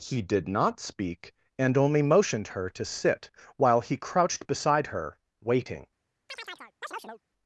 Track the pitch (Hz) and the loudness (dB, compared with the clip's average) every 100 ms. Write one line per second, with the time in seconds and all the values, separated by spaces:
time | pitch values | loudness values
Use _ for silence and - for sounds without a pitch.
0 | - 131 95 101 85 98 185 233 - - | -4 -6 2 0 2 0 0 -2 -14 -6
1 | 92 85 - _ _ - 131 135 143 151 | -6 -6 -14 _ _ 0 2 4 4 4
2 | 143 175 202 117 98 101 92 - 107 - | 6 4 4 -4 -4 -6 -8 -6 -8 -2
3 | 170 - - _ - - 131 117 - 135 | 0 -2 -8 _ -20 2 4 4 2 -6
4 | - 185 175 - - 143 156 147 143 95 | -2 0 0 -2 -4 -2 2 0 0 -6
5 | 76 - _ _ 107 127 - 80 - _ | -8 -12 _ _ 0 0 0 -12 -14 _
6 | _ _ _ 508 427 359 - _ 554 370 | _ _ _ -16 -14 -16 -18 _ -12 -12
7 | 240 - _ _ | -12 -18 _ _